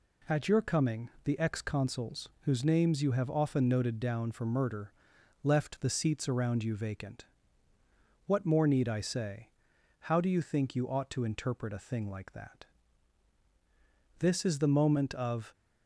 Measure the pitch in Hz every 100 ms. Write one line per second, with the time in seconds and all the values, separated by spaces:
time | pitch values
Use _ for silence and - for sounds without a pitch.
0 | _ _ - 151 - 214 220 160 131 110
1 | 120 - - 147 160 - - 143 135 -
2 | 113 - - _ - 127 143 160 170 147
3 | 143 123 127 151 147 151 123 127 123 113
4 | 123 117 117 - 113 123 127 107 104 _
5 | _ _ _ _ 139 147 - - 131 -
6 | 160 151 - 123 120 120 110 107 110 104
7 | 101 117 - _ _ _ _ _ _ _
8 | _ _ - 202 175 160 151 135 117 107
9 | - 127 107 98 - _ _ _ _ _
10 | - 165 180 180 - 147 135 127 123 135
11 | 135 - 113 107 131 120 113 98 - 120
12 | 104 95 95 - - _ - _ _ _
13 | _ _ _ _ _ _ _ _ _ _
14 | _ _ 170 180 190 143 147 143 151 147
15 | 139 127 120 120 110 _ _ _